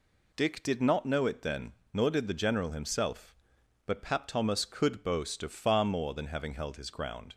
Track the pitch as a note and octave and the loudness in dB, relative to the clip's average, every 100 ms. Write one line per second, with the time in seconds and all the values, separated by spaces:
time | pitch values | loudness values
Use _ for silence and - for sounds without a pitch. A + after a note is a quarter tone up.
0 | _ _ _ - D3+ - C#3+ B2 B2+ E3 | _ _ _ 0 0 0 -2 2 4 4
1 | C#3 C#3 B2 - D#2+ C#2 A#1+ - _ G2+ | 2 2 2 0 -4 -4 -6 -14 _ 2
2 | C3 D#3 G#2+ E2 G#2+ A2+ E2+ D#2 D2+ - | 2 2 -2 0 2 2 -2 -4 -4 -2
3 | F#2+ - - _ _ _ _ _ - G2+ | -2 -4 -16 _ _ _ _ _ -6 -6
4 | - C#3 - A#2+ A2 G2+ - - D3 A2+ | -2 -4 -2 0 2 0 -2 2 2 2
5 | F2+ E2+ C#2+ - D#2 - A2+ A2 G#2 F2+ | -2 0 -2 -6 -8 -2 4 4 4 2
6 | D2+ C#2 D2 D#2+ D2+ C#2 D2 C#2 C#2+ - | -2 -4 -6 -6 -6 -6 -6 -6 -12 -8
7 | C#2 A#1 - | -8 -8 -14